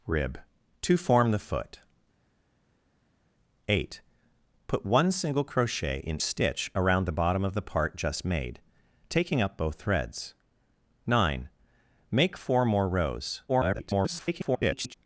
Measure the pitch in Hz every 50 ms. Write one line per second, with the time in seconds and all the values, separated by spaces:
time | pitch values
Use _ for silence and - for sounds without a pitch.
0 | _ - 82 76 69 64 67 - - _ _ _ _ _ _ _ - - 180 175
1 | - - 123 120 120 117 107 104 - - 78 62 - - - - _ _ _ _
2 | _ _ _ _ _ _ _ _ _ _ _ _ _ _ _ _ _ _ _ _
3 | _ _ _ _ _ _ _ _ _ _ _ _ _ - 104 87 - - - -
4 | _ _ _ _ _ _ _ _ _ _ _ _ _ - - - - 98 107 131
5 | 165 185 185 - - 156 135 143 139 - - 131 120 117 - - - 71 67 69
6 | - 80 78 76 - - - - - 78 - - - - _ 98 92 92 92 95
7 | 95 85 78 82 82 85 92 95 98 98 95 107 - - - 80 78 80 - 90
8 | - 78 73 - - 95 90 76 65 60 62 - _ _ _ _ _ _ _ _
9 | _ _ - 165 175 - 170 131 101 95 - - 82 78 78 - - 107 98 78
10 | 62 57 - - - - _ _ _ _ _ _ _ _ _ _ _ _ _ _
11 | _ 117 120 120 98 78 69 64 64 - _ _ _ _ _ _ _ _ _ _
12 | _ _ - 120 165 190 - - - - 131 123 123 117 104 101 98 92 90 92
13 | 82 71 60 58 - - - - _ - 131 127 127 - - - - - 101 98
14 | 95 92 - - - - 170 - - - 127 - 123 92 76 - - - - _
15 | _